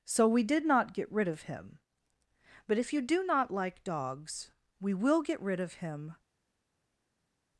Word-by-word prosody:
So 225 -2 +5
we 235 +2 +5
did 305 +7 +2
not 255 -9 +4
get 200 - -5
rid 210 -1 +1
of 155 -2 -4
him; - - -12 0.9
but 215 +1 +2
if 245 +4 -2
you 295 - +2
do 335 +9 +1
not 280 - +2
like 185 -1 -4
dogs 150 -3 -6 0.3
we 200 0 -1
will 275 - +4
get 320 -1 -3
rid 190 -1 -2
of 180 -2 -5
him." 155 -2 -9
205 Hz, 165 wpm, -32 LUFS, 175-270 Hz, 0.9 s, So